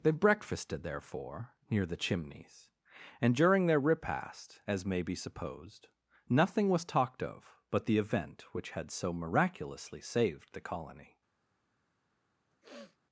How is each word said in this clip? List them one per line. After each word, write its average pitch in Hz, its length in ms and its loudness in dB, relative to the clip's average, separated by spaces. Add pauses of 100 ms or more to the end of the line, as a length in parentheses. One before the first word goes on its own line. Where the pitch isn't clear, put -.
They 156 80 6
breakfasted, 151 720 0
therefore, 71 720 -8 (140)
near 101 160 2
the 82 120 -6
Chimneys, - 760 -6 (480)
and 120 160 4
during 180 300 6
their 160 140 6
repast, - 880 -2
as 98 180 0
may 92 160 2
be 87 140 -2
supposed, 76 720 -10 (420)
nothing 185 400 4
was 175 160 2
talked - 380 0
of - 320 -12 (140)
but - 160 0
the 107 120 4
event 101 560 -2
which - 180 -8
had 76 200 -8
so 90 200 -4
miraculously 85 880 -2
saved 95 520 -2
the 85 80 -12
colony. 76 540 -12 (2000)